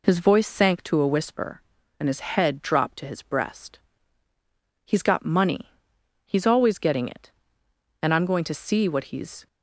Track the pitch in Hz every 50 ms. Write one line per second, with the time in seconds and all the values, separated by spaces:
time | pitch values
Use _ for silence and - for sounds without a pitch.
0 | _ - 180 175 - 202 202 214 220 - - - 202 190 180 - _ - 175 156
1 | 143 143 143 151 156 - _ - - - - - _ _ _ _ _ _ _ _
2 | 151 139 131 - - - - 208 180 151 135 143 - - 160 143 123 - _ -
3 | 143 139 - - - _ 139 135 - - - - - - - _ _ _ _ _
4 | _ _ _ _ _ _ _ _ _ _ _ _ _ _ _ _ _ - - 196
5 | - - 185 - - - 160 180 190 180 139 - - _ _ _ _ _ _ _
6 | _ _ _ _ _ _ - 196 185 220 240 254 247 226 196 - - 160 139 131
7 | 123 - - - - _ _ _ _ _ _ _ _ _ _ _ _ _ _ _
8 | - 156 160 165 180 180 185 175 165 - 151 - - - 208 214 214 180 147 139
9 | - - - 131 - - - - - _ _ _